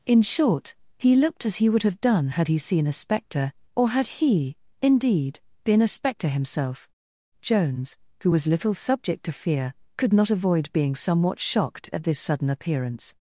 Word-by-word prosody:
In 235 -2 +6
short, 210 - +1 0.2
he 255 0 +5
looked 300 -1 +2
as 210 -5 +1
he 225 +1 +3
would 225 -1 +2
have 205 -2 -1
done 205 - +2
had 165 +4 -1
he 160 0 +1
seen 155 0 +1
a 145 - -1
spectre, 145 -5 -1 0.2
or 245 -1 +3
had 260 +3 0
he, 175 - 0 0.3
indeed, 240 - +2 0.2
been 215 0 +5
a 225 - +4
spectre 220 - 0
himself. 135 -1 -3 0.5
Jones, 140 - -1 0.2
who 180 - +2
was 165 -2 +3
little 165 +7 +1
subject 235 -4 -2
to 165 - -4
fear, 140 -4 -3 0.2
could 255 -5 0
not 210 +1 +4
avoid 180 -7 0
being 145 -4 0
somewhat 175 +5 +2
shocked 215 - -1
at - - -6
this 160 -4 +1
sudden 145 -3 -1
appearance. 135 -4 -4
175 Hz, 175 wpm, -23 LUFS, 145-225 Hz, 0.5 s, In